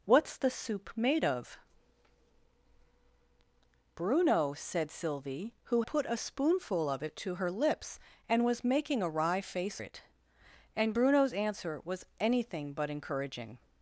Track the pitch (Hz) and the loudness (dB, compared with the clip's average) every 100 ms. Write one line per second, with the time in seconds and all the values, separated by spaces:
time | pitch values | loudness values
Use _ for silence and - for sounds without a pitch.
0 | - 262 - - - - - 202 - - | 6 4 4 -2 -2 -2 -6 -6 -6 -2
1 | 240 311 156 127 117 - _ _ _ _ | 0 2 0 -2 -6 -18 _ _ _ _
2 | _ _ _ _ _ _ _ - _ _ | _ _ _ _ _ _ _ -20 _ _
3 | _ _ _ _ _ _ _ _ _ - | _ _ _ _ _ _ _ _ _ -6
4 | 175 302 349 196 143 143 - 175 156 - | 0 4 6 4 2 -2 -4 -2 -2 -2
5 | 165 143 139 135 220 _ - 240 226 302 | -4 -2 -4 -6 -8 _ 0 0 2 -2
6 | - 233 - - 285 359 - 175 147 131 | -2 -4 -6 0 2 2 0 -2 0 -2
7 | 151 - 196 180 180 190 302 214 - - | -6 -6 -6 -2 -2 0 0 0 -6 -16
8 | - - - 233 240 240 247 277 294 269 | -20 -20 0 2 2 0 0 0 0 -2
9 | 175 156 165 185 - 185 190 - 101 - | 0 0 2 0 -2 -4 -4 -6 -12 -14
10 | - _ _ _ - - _ - 220 214 | -20 _ _ _ -20 -20 _ -2 0 4
11 | 262 285 269 185 214 202 175 151 170 185 | 6 6 4 2 -2 -2 -6 -6 -4 -6
12 | - _ 226 247 233 160 143 143 147 147 | -8 _ 2 2 0 -6 -6 -4 -4 -4
13 | - 139 139 127 110 120 _ _ | -4 -4 -4 -8 -12 -14 _ _